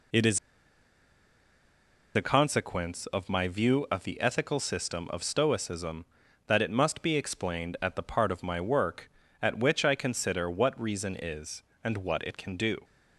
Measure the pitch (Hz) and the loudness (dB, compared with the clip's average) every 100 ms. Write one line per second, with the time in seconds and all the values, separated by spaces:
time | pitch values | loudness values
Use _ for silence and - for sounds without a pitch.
0 | _ 113 110 98 _ _ _ _ _ _ | _ 4 6 2 _ _ _ _ _ _
1 | _ _ _ _ _ _ _ _ _ _ | _ _ _ _ _ _ _ _ _ _
2 | _ 107 - 139 147 120 - 95 85 87 | _ -2 4 4 6 2 0 -4 -4 -6
3 | - 95 95 92 92 92 117 135 143 92 | -4 -6 0 0 0 2 4 4 2 -4
4 | - - 120 - - 143 - 90 - 85 | -4 0 0 0 -2 -2 -2 -4 -4 -6
5 | 87 - - - 156 113 - 87 85 80 | -6 -6 -2 2 2 2 -2 -6 -6 -8
6 | - _ _ _ - 107 92 113 156 - | -14 _ _ _ 2 2 4 2 2 0
7 | 165 151 - - 92 85 85 87 92 - | -2 -2 -2 -4 -4 -2 -4 -4 -2 -4
8 | - - 104 90 92 85 95 139 90 - | -4 0 0 0 -4 -4 0 0 0 -4
9 | - _ _ _ 110 95 131 160 151 135 | -20 _ _ _ -2 2 2 4 2 2
10 | 135 120 - 90 87 87 131 135 113 101 | -2 -2 -2 0 -2 2 2 2 -4 -2
11 | 98 92 85 76 76 - _ _ 113 104 | -4 -4 -6 -8 -10 -14 _ _ -4 -2
12 | 90 80 - - - 90 110 95 - _ | 0 0 -2 -8 -8 -2 0 0 -8 _
13 | _ | _